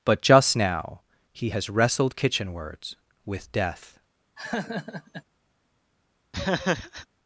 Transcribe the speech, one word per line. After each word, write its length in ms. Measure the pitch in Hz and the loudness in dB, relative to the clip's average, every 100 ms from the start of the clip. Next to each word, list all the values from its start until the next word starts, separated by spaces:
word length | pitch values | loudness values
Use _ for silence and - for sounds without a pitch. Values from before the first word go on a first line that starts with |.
But 180 | - 107 | 2 2
just 360 | - 135 - 120 | 8 8 8 0
now 460 | 98 85 - - _ _ _ | 0 -2 -8 -16 _ _ _
he 180 | - 117 | -6 -4
has 220 | 98 98 | -4 -2
wrestled 460 | 101 120 - 131 - | 2 4 4 -2 0
kitchenwards 800 | 131 - 98 87 78 - - - _ _ - | -2 -2 -6 -8 -10 -12 -18 -20 _ _ -8
with 260 | 95 - | -8 -4
Death. 460 | 113 90 82 - - _ _ _ - - 233 - 226 - 185 - - _ _ _ _ _ _ _ _ _ _ _ - 185 175 190 156 - - - _ | -2 -2 -4 -20 -20 _ _ _ -16 -6 -6 -6 -10 -10 -16 -16 -20 _ _ _ _ _ _ _ _ _ _ _ -6 -2 -2 -2 -4 -6 -20 -20 _